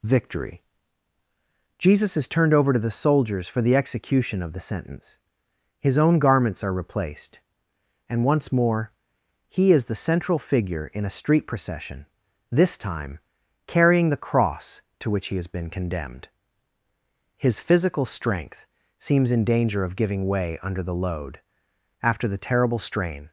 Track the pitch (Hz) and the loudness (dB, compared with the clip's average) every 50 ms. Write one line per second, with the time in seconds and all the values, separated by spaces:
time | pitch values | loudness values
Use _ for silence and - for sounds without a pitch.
0 | - 107 131 123 - _ - 82 64 52 - - _ _ _ _ _ _ _ _ | 2 2 2 2 2 _ -8 -6 -6 -6 -10 -16 _ _ _ _ _ _ _ _
1 | _ _ _ _ _ _ _ _ _ _ _ _ _ _ _ _ - 185 202 196 | _ _ _ _ _ _ _ _ _ _ _ _ _ _ _ _ 4 4 4 4
2 | 214 196 - 160 131 - - 160 165 156 151 147 139 139 131 120 110 113 - - | 2 0 0 -2 -4 0 0 2 4 6 4 4 4 4 2 2 0 0 -4 0
3 | - 151 147 143 123 107 104 92 90 - - 127 113 120 127 139 135 - - 120 | 2 4 4 4 2 2 -2 -4 -4 -4 -4 0 2 4 2 2 2 -2 -6 -6
4 | - - 135 131 120 - - 95 87 80 80 92 - - 110 87 - - 69 - | -4 0 0 0 0 0 -4 -4 -6 -6 -8 -8 -6 -6 -6 -6 -6 -10 -14 -14
5 | - - - _ _ _ _ _ _ _ _ _ _ _ _ _ - 139 123 147 | -14 -18 -18 _ _ _ _ _ _ _ _ _ _ _ _ _ 0 2 2 4
6 | 156 165 170 160 139 139 135 131 123 113 92 - - 98 92 92 87 - - 107 | 4 4 4 4 6 4 4 4 4 0 0 -2 -4 -2 -2 -4 -6 -4 -4 -4
7 | 90 76 76 - - - - - _ _ _ _ _ _ _ _ _ _ _ _ | -4 -4 -8 -12 -14 -16 -16 -20 _ _ _ _ _ _ _ _ _ _ _ _
8 | _ _ 120 117 117 135 151 151 - - 131 123 123 117 110 110 110 - _ _ | _ _ -2 0 2 2 2 0 0 0 0 2 2 2 0 -2 -4 -8 _ _
9 | _ _ _ _ _ _ _ _ _ _ - - 190 196 175 143 - - 110 - | _ _ _ _ _ _ _ _ _ _ -2 2 4 6 6 4 4 0 -4 -2
10 | - - 165 170 - - 180 147 - - 143 123 104 90 87 78 76 76 - 104 | 0 0 0 0 0 0 -2 -2 0 0 0 0 0 0 -4 -6 -6 -6 -6 -6
11 | 104 98 - - - - 151 151 - - 131 107 - - 82 76 - - 71 69 | -4 -4 -4 -4 0 2 2 2 2 -2 -8 -6 -6 -6 -8 -8 -10 -12 -12 -14
12 | 71 _ _ _ _ _ _ _ _ _ 117 131 180 180 - - - 98 85 78 | -16 _ _ _ _ _ _ _ _ _ 2 2 4 4 2 -4 -4 -6 -6 -6
13 | 73 69 71 - _ _ _ _ _ _ _ _ _ - - 170 170 170 175 175 | -8 -10 -12 -16 _ _ _ _ _ _ _ _ _ -2 2 4 6 6 6 4
14 | 170 160 147 - - - - 135 110 85 69 - - - - - _ _ _ _ | 4 2 0 -2 -4 0 2 2 2 2 -2 -6 -10 -12 -12 -14 _ _ _ _
15 | - 113 101 98 - - 95 92 87 - - 90 85 82 - 92 90 87 90 85 | -4 -2 -2 -2 -2 -4 -6 -6 -6 -6 -6 -6 -6 -6 -6 -6 -4 -4 -4 -4
16 | 73 64 60 65 - _ _ _ _ _ _ _ _ _ _ _ _ _ _ _ | -6 -8 -12 -16 -18 _ _ _ _ _ _ _ _ _ _ _ _ _ _ _
17 | _ _ _ _ _ _ _ _ - 131 113 - - - 175 175 175 180 - 151 | _ _ _ _ _ _ _ _ 0 0 0 0 2 2 2 4 4 0 -2 -2
18 | 131 - - - - 120 101 87 73 65 - - - _ _ _ _ _ _ _ | -4 -2 -4 -2 -2 -2 -2 -2 -6 -10 -16 -20 -20 _ _ _ _ _ _ _
19 | - - 143 139 131 120 123 117 107 113 117 117 117 113 101 101 95 90 92 98 | -2 2 2 2 4 4 2 2 2 2 2 2 2 0 0 -2 -2 -4 -2 -2
20 | 113 98 101 95 95 95 98 98 90 85 82 - - 95 95 92 87 92 87 90 | -2 -2 0 -2 -2 -2 -2 -2 -2 -4 -6 -6 -6 -6 -4 -4 -4 -4 -4 -2
21 | 92 90 85 76 71 69 71 - _ _ _ _ _ _ _ _ _ _ _ _ | -2 -2 -4 -4 -8 -10 -12 -16 _ _ _ _ _ _ _ _ _ _ _ _
22 | - 117 117 - - 104 98 95 - - 127 123 123 117 120 110 - - - 107 | -2 -2 -2 -2 -4 -4 -4 -6 -4 -2 0 2 2 0 0 -2 -4 -4 -4 -4
23 | 90 85 76 71 73 78 | -4 -4 -8 -12 -14 -16